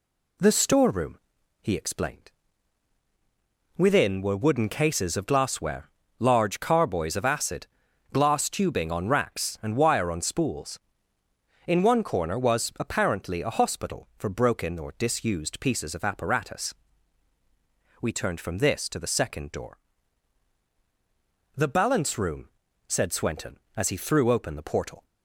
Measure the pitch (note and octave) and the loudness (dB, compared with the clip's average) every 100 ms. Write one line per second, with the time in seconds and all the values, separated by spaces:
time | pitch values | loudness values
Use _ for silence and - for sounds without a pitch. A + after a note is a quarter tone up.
0 | _ _ _ _ G3 - - C#4 B3 G2 | _ _ _ _ 4 4 4 6 6 2
1 | D#2 - _ _ _ _ - E2+ - - | -4 -8 _ _ _ _ -2 -2 -2 -4
2 | D#2+ - - _ _ _ _ _ _ _ | -4 -6 -20 _ _ _ _ _ _ _
3 | _ _ _ _ _ _ _ - F#3+ F#3+ | _ _ _ _ _ _ _ 2 4 6
4 | A2 F#2+ G2 G2+ C#3+ A#2+ G#2+ - D3+ - | 4 2 -2 2 2 2 0 0 0 0
5 | F2+ G2+ F#2 C#3 C3 - D#2 C2+ - _ | -2 -4 0 0 2 -2 -6 -6 -12 _
6 | _ _ A#2+ A#2+ G#2 - - E3 D3+ F2+ | _ _ 4 4 2 -2 2 2 4 0
7 | D#2+ G2 B2 D3 - C#2+ - _ _ _ | -2 -2 -2 -2 -4 -6 -12 _ _ _
8 | _ C3+ D3 D3 - - F#3+ A2+ E2 E2+ | _ 2 2 2 -2 -2 0 0 -2 -2
9 | F#2+ C#3 F2 - - - A2 A2+ D#3+ C3 | 0 0 0 -6 -8 -6 -4 2 4 4
10 | F2 E2+ - - D3+ D2 - - _ _ | 0 -4 -4 -2 -2 -4 -10 -16 _ _
11 | _ _ _ _ _ _ - F3 G3+ B3 | _ _ _ _ _ _ 0 4 4 4
12 | G3+ F#2+ E2 A2 B2 A#2 - - - - | 2 -2 -2 0 2 2 -2 -6 -4 0
13 | G3 G2+ - F2 D#2+ - A#3+ - E2+ - | 2 0 -4 -4 -2 0 0 0 -8 -10
14 | - _ A2 F#2+ B2 A2+ E2 E2+ C#2+ - | -14 _ -6 2 2 2 -4 -6 -10 -4
15 | A#2 - A#2 F2 D2+ - C#3 A2+ D2+ E2 | -4 -2 -2 -2 -4 -4 -2 -2 -6 -4
16 | G#2 - E2+ A#2+ F#2+ - - - _ _ | -4 -4 -2 -2 -4 -10 -10 -12 _ _
17 | _ _ _ _ _ _ _ _ _ _ | _ _ _ _ _ _ _ _ _ _
18 | A#2+ - G2 E2 - F2+ C#3 - - F2 | -6 -2 -4 -4 -6 0 0 0 -6 -8
19 | E2+ - B2+ - D2 - A#1+ - _ _ | -4 -2 -2 -4 -10 -10 -12 -18 _ _
20 | _ _ _ _ _ _ _ _ _ _ | _ _ _ _ _ _ _ _ _ _
21 | _ _ _ _ _ - D3+ F3+ A3 B3+ | _ _ _ _ _ -2 0 2 4 2
22 | C#3+ - F2+ C#2+ - _ _ _ _ - | 0 -2 -2 -4 -12 _ _ _ _ -2
23 | F#2 - F#2 D#2 - - _ - F#2+ F#2+ | 0 0 -2 -2 -10 -16 _ -4 -4 -4
24 | - D3+ A#2+ A#2+ - D2+ - G#2 E2+ D#2+ | 0 2 4 2 -2 -10 -4 -4 -4 -14
25 | _ _ | _ _